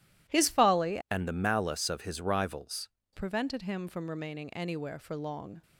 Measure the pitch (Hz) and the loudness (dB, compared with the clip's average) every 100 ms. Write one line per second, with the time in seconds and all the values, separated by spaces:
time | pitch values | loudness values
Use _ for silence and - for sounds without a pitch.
0 | _ _ _ 311 302 - 214 180 165 202 | _ _ _ 2 4 8 8 6 2 -2
1 | - - 85 85 101 110 87 76 - 82 | -2 0 0 2 4 4 2 0 -2 -2
2 | - 80 90 98 95 73 - - - _ | -4 -4 2 2 2 -2 -8 -10 -10 _
3 | _ - 190 214 269 262 180 190 180 180 | _ -8 -4 -2 -4 -6 -6 -6 -6 -8
4 | 165 156 156 151 151 - 175 160 147 131 | -6 -6 -8 -8 -10 -6 -4 -4 -6 -10
5 | - 151 151 147 - 165 _ | -10 -8 -6 -8 -10 -16 _